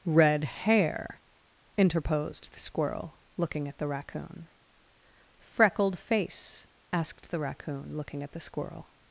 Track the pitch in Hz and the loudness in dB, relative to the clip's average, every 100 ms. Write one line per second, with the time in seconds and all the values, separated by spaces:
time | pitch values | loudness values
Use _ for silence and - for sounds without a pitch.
0 | 175 156 151 151 147 - 214 220 165 - | 4 6 6 4 -2 -2 4 4 4 0
1 | - - _ _ _ _ _ - 185 170 | -8 -12 _ _ _ _ _ 4 4 4
2 | - 151 147 - - - - - 143 - | 0 0 -2 -8 -10 -8 -4 -2 -2 -2
3 | 170 - _ - 170 151 143 - 147 139 | -8 -14 _ -4 -2 -2 -4 -4 -4 -4
4 | - 151 143 - 165 _ _ _ _ _ | -6 -10 -10 -14 -18 _ _ _ _ _
5 | _ _ _ _ - - 214 - 196 185 | _ _ _ _ -10 4 4 6 0 0
6 | - 220 175 - - - - _ _ 175 | 0 0 0 -6 -8 -10 -16 _ _ -2
7 | 160 - - 165 139 139 - 139 147 151 | -2 -6 -6 -4 -4 -6 -6 -8 -6 -8
8 | 147 143 143 165 - - - - - _ | -6 -8 -8 -8 -6 -6 -6 -10 -16 _
9 | _ | _